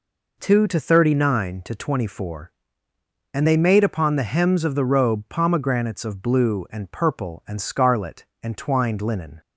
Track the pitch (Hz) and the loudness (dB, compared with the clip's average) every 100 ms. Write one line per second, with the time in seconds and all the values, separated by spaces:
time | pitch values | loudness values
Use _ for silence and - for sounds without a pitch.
0 | _ _ _ _ - 208 214 160 - 165 | _ _ _ _ 2 4 4 -2 2 4
1 | 156 143 143 123 92 92 - 113 - 135 | 4 2 2 0 -2 -6 -10 -8 -4 -4
2 | 110 - 92 78 85 _ _ _ _ _ | -4 -6 -8 -8 -14 _ _ _ _ _
3 | _ _ _ 143 151 160 175 196 202 - | _ _ _ -2 2 4 4 4 4 0
4 | 151 147 104 143 175 185 160 139 127 139 | 0 0 -2 0 2 2 0 0 2 2
5 | 123 107 - - 170 170 135 123 117 107 | 2 0 -4 -2 0 0 0 -2 -2 -6
6 | 113 95 120 127 120 104 85 107 98 - | -8 -4 0 2 2 0 -6 -10 -10 -2
7 | 165 - 95 82 - 101 - - 127 120 | -2 -2 -10 -10 -10 -8 -6 0 2 2
8 | 90 - _ _ 117 110 - 135 120 107 | -4 -12 _ _ -10 -8 -2 -2 0 -2
9 | 107 104 80 76 _ | -2 -4 -6 -16 _